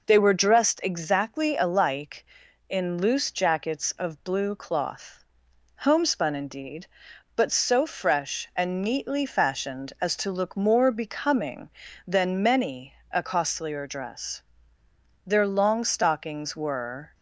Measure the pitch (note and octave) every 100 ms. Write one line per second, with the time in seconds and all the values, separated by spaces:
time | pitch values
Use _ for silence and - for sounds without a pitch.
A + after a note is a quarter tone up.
0 | - G#3+ G3+ F#3+ G3 A3+ G#3+ - F#3 E3+
1 | D#3+ F#3+ A3+ - D#4 D4 F3+ F#3 E3 C3+
2 | D3+ - _ - - _ _ F#3+ F3+ F3
3 | G3+ C#4 - - F3+ D#3+ E3 D#3 - -
4 | F3+ D#3+ - F#3+ G3+ G#3 - D#3+ C3+ -
5 | - - _ _ _ _ _ _ C4+ D#4+
6 | E4+ - D#3+ C#3+ C#3 C#3 C3+ D#3 - _
7 | - - _ - A3 - - B3 D4+ -
8 | F#3 D3 C#3 - - - F3+ F#3 G3+ C4+
9 | - C#4 C4+ - D3 C#3 C#3 C3 C3+ -
10 | F3+ - G3 F#3 F3+ - G#3 A#3 C4 A3
11 | A3 - C#4+ C4 D3 - - - - -
12 | - F#3 F#3 F#3+ G#3+ C4 F#3 B2+ C3 _
13 | _ F#3 - F3+ D#3 - D#3+ D3 C#3 C#3+
14 | B2 - - - _ _ _ _ _ _
15 | _ _ F#3 G#3 G3+ G3 G3+ A3 A3+ -
16 | F3 D3+ D#3+ D3+ D3+ D#3 D3+ C3+ A#2+ B2+
17 | D#3 _